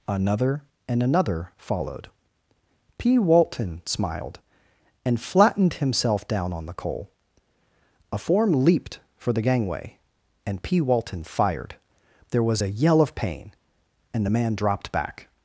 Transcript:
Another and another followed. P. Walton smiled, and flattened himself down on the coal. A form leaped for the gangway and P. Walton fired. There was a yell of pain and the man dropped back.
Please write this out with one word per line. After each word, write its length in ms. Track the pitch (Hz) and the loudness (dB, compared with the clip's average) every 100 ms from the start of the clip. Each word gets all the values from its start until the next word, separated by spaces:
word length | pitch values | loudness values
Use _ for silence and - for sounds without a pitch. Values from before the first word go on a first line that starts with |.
| - | -4
Another 560 | 98 98 107 131 143 _ _ - | -2 0 0 0 -2 _ _ -4
and 140 | 120 | -2
another 500 | 123 165 151 82 85 _ | 2 2 0 -4 -6 _
followed. 520 | - 95 69 67 - _ _ _ _ _ _ _ _ - | -6 -4 -4 -8 -16 _ _ _ _ _ _ _ _ -4
P. 200 | 240 254 | 2 2
Walton 640 | 180 170 165 - 98 85 | 6 6 4 -2 -6 -6
smiled, 540 | - - 92 85 - - _ _ _ _ _ _ | -8 -4 -4 -4 -10 -14 _ _ _ _ _ _
and 140 | 127 117 | -2 -2
flattened 560 | - 185 214 214 180 | 0 4 4 4 0
himself 520 | - 135 120 120 101 - | 2 -2 0 0 -2 -2
down 260 | 104 90 | -4 -2
on 120 | 85 | -6
the 80 | 80 | -8
coal. 360 | 85 87 64 - _ _ _ _ _ _ _ _ _ _ | -8 -6 -6 -10 _ _ _ _ _ _ _ _ _ _
A 60 | 107 | -8
form 480 | - 190 220 139 | 0 2 4 4
leaped 360 | 139 185 - - _ _ | 4 2 -2 -18 _ _
for 140 | - | -2
the 100 | 113 | 0
gangway 560 | 113 127 98 67 - _ _ _ _ _ - | 2 0 0 -6 -10 _ _ _ _ _ -8
and 160 | 95 | -8
P. 200 | - 180 | -2 0
Walton 420 | 131 123 - 90 | 2 0 0 -10
fired. 520 | 82 - 104 76 - - _ _ _ _ _ | -6 0 0 0 -8 -18 _ _ _ _ _
There 120 | 120 | 0
was 200 | 113 110 | 0 0
a 80 | 101 | -2
yell 320 | 104 160 160 | 0 4 4
of 120 | 147 | 4
pain 400 | - 95 73 - _ _ _ _ _ _ | 0 -6 -6 -14 _ _ _ _ _ _
and 120 | 117 101 | -2 0
the 40 | |
man 260 | 113 117 | 0 0
dropped 380 | 104 104 98 - | 0 0 -2 -4
back. 360 | 82 73 - - _ | -4 -4 -12 -20 _